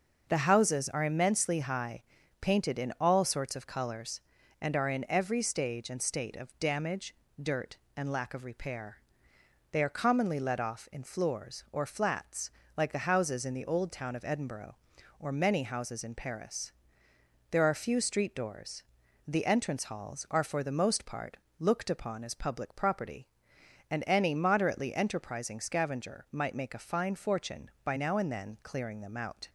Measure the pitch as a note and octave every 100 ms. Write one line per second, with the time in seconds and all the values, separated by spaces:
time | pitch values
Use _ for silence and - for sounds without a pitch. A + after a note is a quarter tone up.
0 | _ _ _ D#3+ D3 G3+ G#3+ D3 C3+ D3+
1 | D3+ D#3 F3+ G#3+ - E3 C3 C3 A#2+ A#2
2 | _ _ _ _ - G3+ D#3+ A#2+ B2 -
3 | E3 F#3+ F3+ C#3+ C3+ C3 - C3+ B2 A2+
4 | A#2 - _ _ _ _ D#3 D3 C3+ C3+
5 | C3 F3+ F#3+ A#3+ A3 - B2+ A#2 A#2+ B2+
6 | - D#3 A#2 - B2+ _ D3+ C#3+ D#3+ F#3+
7 | - _ _ - D3 C3 - - _ -
8 | C#3+ C#3 A#2+ C3 B2 A2+ C#3+ A#2+ G#2+ -
9 | _ _ _ _ _ _ _ D#3 C#3+ -
10 | A#3+ B3 G#3 D3 C3 B2 A2+ A2+ - C#3+
11 | B2+ F#3 F3 A2+ F#2+ - - D3 D3+ -
12 | G#3 A2+ - - - _ _ - D3+ C#3+
13 | D3+ F#3 E3 B2+ C3 B2+ - E3 F#3 -
14 | B2+ B2 - D3 C3+ G#2+ G2+ - _ -
15 | - _ C#3+ C#3 F#3 F#3+ A#2+ B2 A#2+ A2+
16 | A2+ A#2 C3+ A2 - - - _ _ _
17 | _ _ _ _ _ E3 D#3 D3+ - A#3+
18 | - G3+ G3+ - A2 - - - _ _
19 | _ _ - D#3 - A3+ - C#3 - G#2+
20 | G#2 C#3+ - D#3+ D3+ D3 C#3 C#3+ G3+ G#3+
21 | - - - - _ _ F3 A#3 - -
22 | A#2 A2 A#2 - D3 A#2+ A2 - G3 -
23 | G2+ C#2+ - _ _ _ - - _ D#3
24 | - G3 F3+ D3 F3+ G3+ F3+ - C3+ -
25 | G#3 E3+ - A#2 A#2+ A2 - E3+ D#3 B2+
26 | - - - D3 C#3+ C3+ C3 A2 - E3+
27 | F#3+ G3 - G3 - - - _ - C3+
28 | D3 G3+ F3+ A2 G2+ G#2+ - C#3 A#2+ G#2+
29 | G2+ A#2 A2+ - -